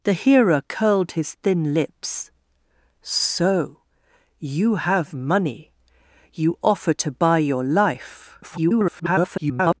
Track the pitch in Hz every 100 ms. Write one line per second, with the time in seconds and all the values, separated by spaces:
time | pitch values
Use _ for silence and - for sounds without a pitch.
0 | - 185 269 269 214 147 - - 220 202
1 | 180 165 151 - 202 180 151 156 - _
2 | - - - _ _ _ _ _ _ _
3 | - - - - 180 190 - 147 _ _
4 | _ _ _ _ 139 147 220 196 143 190
5 | - 139 135 196 170 113 - _ _ _
6 | _ _ _ - 160 - - 208 - 156
7 | 151 127 165 165 147 131 131 175 202 120
8 | - - - - - - 165 226 196 -
9 | 165 143 180 - 147 123 180 175